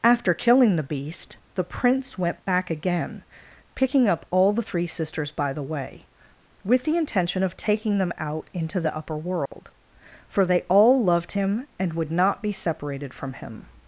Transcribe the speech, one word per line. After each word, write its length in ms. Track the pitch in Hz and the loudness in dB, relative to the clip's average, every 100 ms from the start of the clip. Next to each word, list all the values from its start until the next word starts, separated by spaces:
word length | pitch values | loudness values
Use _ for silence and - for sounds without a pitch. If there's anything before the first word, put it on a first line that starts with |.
After 300 | - 240 196 | 4 2 0
killing 440 | 165 - 254 240 170 | 0 4 6 6 2
the 120 | 139 | -2
Beast, 480 | 143 139 - - - _ | -6 -6 -10 -12 -16 _
the 100 | - | -6
Prince 560 | 175 - 247 269 - - | -6 0 0 0 -4 -2
went 280 | 175 - - | -2 -2 -2
back 240 | 180 - | -2 0
again, 560 | 156 180 175 139 135 - - - - _ - | -4 0 -2 -2 -8 -16 -20 -20 -20 _ -2
picking 320 | 262 277 233 | 2 4 4
up 180 | 165 - | 0 0
all 220 | 185 190 | 2 4
the 80 | 208 | 2
three 280 | 214 170 175 | -2 -2 -2
sisters 440 | - 156 - 147 | -4 -4 -4 -6
by 240 | - 143 | -4 -4
the 80 | 143 | -4
way, 420 | 139 156 131 - - _ - _ _ _ | -4 -6 -6 -12 -20 _ -20 _ _ _
with 220 | 185 247 | 2 2
the 140 | 311 339 | 2 0
intention 440 | 311 196 175 185 | 0 0 0 0
of 140 | 185 - | -2 -2
taking 400 | - 208 214 202 | -2 0 0 0
them 160 | 180 - | -2 -4
out 320 | 151 156 - | -6 -6 -6
into 260 | 175 160 185 | -6 -2 -2
the 160 | 160 | -2
upper 220 | 156 - 156 | -4 -6 -6
world: 540 | 165 180 143 - - _ _ _ - - _ | -4 -4 -4 -8 -18 _ _ _ -20 -20 _
for 160 | - | 0
they 220 | 175 180 - | 2 2 4
all 340 | 196 226 269 | 6 6 6
loved 300 | 190 175 175 | 4 2 0
him 380 | 202 196 214 285 - | -2 0 -2 -6 -4
and 160 | 185 | -4
would 160 | 160 151 | -2 -2
not 320 | 165 190 - | 2 2 0
be 100 | 208 | -4
separated 600 | 202 180 151 147 139 139 | -2 -2 -2 -4 -6 -8
from 200 | - 135 | -8 -10
him. 340 | 127 135 110 - - | -8 -12 -12 -16 -20